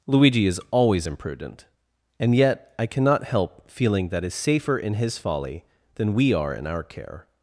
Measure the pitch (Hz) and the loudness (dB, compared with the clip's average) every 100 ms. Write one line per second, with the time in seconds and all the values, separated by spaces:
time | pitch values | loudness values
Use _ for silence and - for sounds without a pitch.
0 | - 139 143 120 98 85 - 123 120 95 | 2 6 6 6 2 0 -2 2 4 2
1 | 80 71 - 67 67 - _ _ _ _ | -2 -8 -10 -10 -12 -14 _ _ _ _
2 | _ _ 117 120 135 - - - 113 135 | _ _ 2 4 4 0 -10 -8 -6 0
3 | 135 143 - 110 90 - _ - 120 98 | 0 0 0 -2 -2 -6 _ -2 0 0
4 | 90 90 90 - - 151 147 135 104 104 | -2 -4 -6 -4 -2 -2 -2 -4 -2 -2
5 | 117 - 98 73 67 80 _ _ _ - | -4 -4 -4 -4 -6 -12 _ _ _ -4
6 | 107 104 135 90 73 57 76 82 - - | -2 2 2 2 -2 -6 -6 -8 -10 -16
7 | - 90 _ _ | -16 -18 _ _